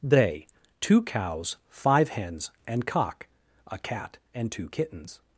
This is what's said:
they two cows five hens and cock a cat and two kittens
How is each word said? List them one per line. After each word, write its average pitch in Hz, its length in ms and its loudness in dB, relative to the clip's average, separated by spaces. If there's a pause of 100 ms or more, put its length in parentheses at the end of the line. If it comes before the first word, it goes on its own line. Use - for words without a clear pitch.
they 120 440 4 (320)
two 226 240 6
cows 87 540 -6 (120)
five 139 400 4
hens 87 420 -8 (140)
and 117 220 -2
cock - 400 -2 (400)
a - 100 -10
cat 98 400 -8 (160)
and 117 180 -4
two 90 180 -8
kittens - 520 -8 (180)